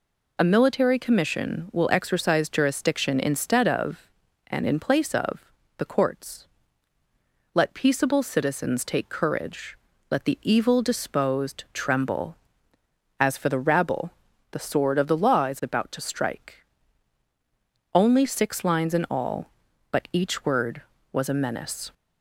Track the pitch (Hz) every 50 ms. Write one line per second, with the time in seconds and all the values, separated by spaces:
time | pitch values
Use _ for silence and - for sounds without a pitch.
0 | _ _ _ _ _ _ _ - 175 175 196 226 254 269 - - 262 254 262 247
1 | - - 240 196 151 - - - - - - 160 165 190 - 170 165 - - 143
2 | - - 185 170 - 185 160 156 156 - - - 147 139 139 - - 165 156 -
3 | - - 139 131 - 151 147 - - - 226 247 240 170 135 - - - 170 -
4 | - _ _ _ _ _ _ _ _ _ - - - 107 - - - - 269 311
5 | 294 - - - - - - - _ _ _ _ _ _ _ - 147 - - -
6 | 185 - - _ - - - - - _ _ _ _ _ _ _ _ _ _ _
7 | _ _ _ _ _ _ _ _ _ _ _ 175 156 - _ - - 269 262 -
8 | 302 254 285 285 254 - - 156 139 139 135 - - - 127 123 - - - 139
9 | - _ - - 175 156 147 - - - - - - - - _ _ _ _ _
10 | _ _ 147 139 _ 143 - _ _ 180 214 226 214 247 247 247 226 - 240 -
11 | - - - 147 139 135 131 135 139 135 - - - _ _ - - - 131 131
12 | 135 127 95 - 85 165 165 _ _ _ _ _ _ _ _ _ _ _ _ _
13 | _ _ _ _ 135 135 - - - 143 139 131 131 156 151 170 185 - - -
14 | - 170 _ _ _ _ _ _ _ _ - 123 - - - 151 143 139 139 147
15 | 139 147 160 156 190 247 262 170 139 131 135 - - 127 - 120 - - - -
16 | - - - - 147 - - - _ - - _ _ _ _ _ _ _ _ _
17 | _ _ _ _ _ _ _ _ _ _ _ _ _ _ _ _ _ _ - 175
18 | 202 233 247 262 277 254 - - 214 - - - - 180 165 160 165 160 165 170
19 | 165 - - 131 123 - - - - _ _ _ _ _ _ _ _ _ - -
20 | - - - 180 185 - - - _ 151 139 127 120 117 - - - _ _ _
21 | _ _ - 135 135 - 139 143 135 123 117 - 127 - - - - - _ _
22 | _ _ _ _